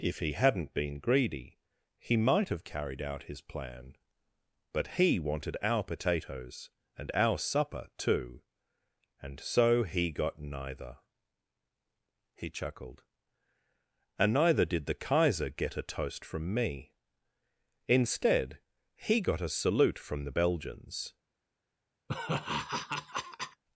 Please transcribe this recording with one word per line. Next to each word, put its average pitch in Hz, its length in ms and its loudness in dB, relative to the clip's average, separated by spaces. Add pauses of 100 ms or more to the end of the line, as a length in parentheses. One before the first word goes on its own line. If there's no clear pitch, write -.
If - 160 0
he 80 140 0
hadn't 98 420 0
been 73 240 -2
greedy, 87 640 0 (400)
he - 180 0
might 139 320 4
have 85 140 -2
carried 71 400 -4
out 71 260 -6
his 71 100 -8
plan, 64 560 -10 (800)
but - 240 -2
he 170 220 4
wanted 76 420 -2
our 110 220 0
potatoes 78 880 -2 (260)
and 71 160 -8
our 107 240 2
supper - 520 -2 (100)
too; 64 420 0 (800)
and 69 180 -10
so 120 440 4
he 87 260 0
got 78 320 -4
neither!" 67 560 -8 (1400)
he - 160 -8
chuckled. 67 540 -10 (1120)
"And 104 160 6
neither 139 320 6
did 82 220 0
the 80 80 0
Kaiser 107 560 2
get 73 260 -2
a 73 60 -2
toast - 420 -6
from 82 260 -4
me! 92 440 -2 (920)
Instead, 123 720 2 (360)
he 226 260 2
got 90 180 0
a 85 100 -2
salute 104 500 2
from 71 260 -4
the 69 80 -6
Belgians." 85 800 -2 (2750)